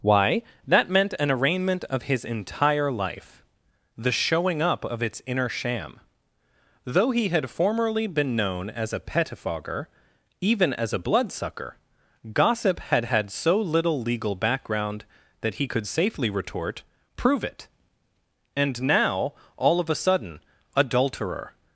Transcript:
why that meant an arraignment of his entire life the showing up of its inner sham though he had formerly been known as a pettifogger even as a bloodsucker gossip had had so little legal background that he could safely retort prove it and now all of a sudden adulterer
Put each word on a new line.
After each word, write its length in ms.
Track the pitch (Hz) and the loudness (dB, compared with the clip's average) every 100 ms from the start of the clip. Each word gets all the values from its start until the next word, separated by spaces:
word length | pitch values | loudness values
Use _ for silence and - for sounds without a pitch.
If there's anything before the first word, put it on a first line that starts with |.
why 400 | 104 104 101 196 - _ - | 6 6 6 0 -4 _ 4
that 220 | 185 - | 4 6
meant 240 | 190 196 - | 2 2 0
an 120 | 143 | 0
arraignment 520 | 131 135 185 185 185 | 2 0 0 -2 -2
of 180 | - 131 | -2 -4
his 220 | - 127 | 0 -2
entire 680 | 131 113 101 - 147 147 143 | -2 -6 -6 0 2 2 0
life 520 | 117 95 - - - _ _ _ _ _ | -2 -4 -6 -16 -20 _ _ _ _ _
the 160 | - 117 | -2 0
showing 500 | - - 165 185 160 | 0 2 2 2 0
up 220 | 170 135 | 0 0
of 200 | - 113 | -4 -2
its 180 | 117 - - | -4 -4 -4
inner 200 | 131 123 | -2 -2
sham 520 | - 120 120 73 - _ _ _ _ _ _ _ _ | -2 -4 -4 -6 -14 _ _ _ _ _ _ _ _
though 280 | - 143 254 | 0 2 4
he 180 | 240 208 | 2 2
had 220 | 165 139 | 0 -2
formerly 560 | - 185 226 226 220 220 | -2 0 2 0 -2 -2
been 280 | 147 143 | 0 0
known 340 | 113 101 90 98 | 0 0 -2 -6
as 240 | 117 110 | -4 -4
a 60 | 101 | -4
pettifogger 840 | - - 160 - - 82 76 87 156 _ _ _ _ _ | -2 -2 -2 -4 -4 -4 -4 -6 -8 _ _ _ _ _
even 320 | 190 220 170 | 0 2 2
as 180 | 123 113 | 2 -2
a 80 | 98 | -2
bloodsucker 760 | 113 214 220 - 85 - 62 - _ _ _ _ 113 | 2 0 0 -6 -8 -6 -12 -14 _ _ _ _ -4
gossip 460 | 107 180 233 202 175 | 2 2 4 0 0
had 260 | - 131 | 0 0
had 240 | 117 113 101 | 2 0 0
so 320 | - 160 202 | -2 2 2
little 400 | 190 160 165 147 | 2 0 2 0
legal 320 | 117 120 110 | 0 -2 -2
background 720 | 95 113 131 - 107 104 104 - _ _ _ | 0 0 -2 -2 -2 -2 -6 -12 _ _ _
that 140 | 113 | -6
he 120 | - 135 | -4 -2
could 200 | 117 104 | -2 -2
safely 440 | - 208 - 117 | 0 -2 0 -2
retort 500 | 98 - 95 85 - - _ _ | -2 -4 -4 -6 -8 -18 _ _
prove 280 | - 254 277 | -2 0 0
it 240 | - - - _ _ _ _ _ _ _ _ | -4 -8 -20 _ _ _ _ _ _ _ _
and 260 | - 143 120 | -2 -2 0
now 520 | 131 185 208 95 131 - - | 2 2 2 0 -4 -6 -20
all 240 | - 135 175 | 0 2 2
of 100 | 160 | 0
a 60 | |
sudden 440 | 156 - 185 98 76 _ _ _ | 0 2 0 -2 -14 _ _ _
adulterer 800 | - 135 123 135 - 101 78 - _ _ | 0 2 2 0 -2 -4 -4 -8 _ _